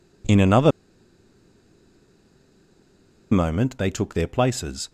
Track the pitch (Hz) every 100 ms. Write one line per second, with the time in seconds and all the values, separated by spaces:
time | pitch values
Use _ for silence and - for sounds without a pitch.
0 | _ _ - 101 95 107 151 - _ _
1 | _ _ _ _ _ _ _ _ _ _
2 | _ _ _ _ _ _ _ _ _ _
3 | _ _ _ 98 82 82 127 - 95 -
4 | 101 - 82 - 127 123 76 67 -